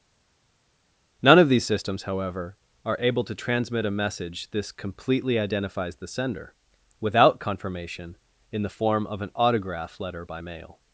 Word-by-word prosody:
None 140 +7 +11
of 175 -5 +8
these 125 -3 +4
systems, 100 -2 -3
however, 95 -1 -6 0.3
are - - -1
able 125 0 +1
to - - -8
transmit 120 -2 -2
a 105 - -1
message 90 -4 -5
this 105 -2 -4
completely 125 +4 -2
identifies 100 -3 -4
the 90 - -13
sender 125 +3 -6 0.5
without - - +6
confirmation 85 -2 -8 0.4
in 105 -1 -3
the 100 - -3
form 110 +1 0
of 105 -1 -8
an 105 - -7
autograph 95 -9 0
letter 90 -3 -8
by 80 -1 -11
mail. 85 -1 -14
100 Hz, 150 wpm, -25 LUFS, 90-115 Hz, 0.5 s, None